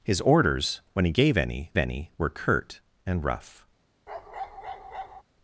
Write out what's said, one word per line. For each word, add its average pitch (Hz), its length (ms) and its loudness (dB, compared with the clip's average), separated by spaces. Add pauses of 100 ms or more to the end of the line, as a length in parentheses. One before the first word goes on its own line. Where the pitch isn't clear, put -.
His 95 180 0
orders, 107 600 2 (120)
when 95 120 2
he 85 60 2
gave 127 260 4
any 67 400 -2
any, 65 400 -2
were 80 120 0
curt - 520 -2 (240)
and 90 180 -2
rough. - 420 -6 (1800)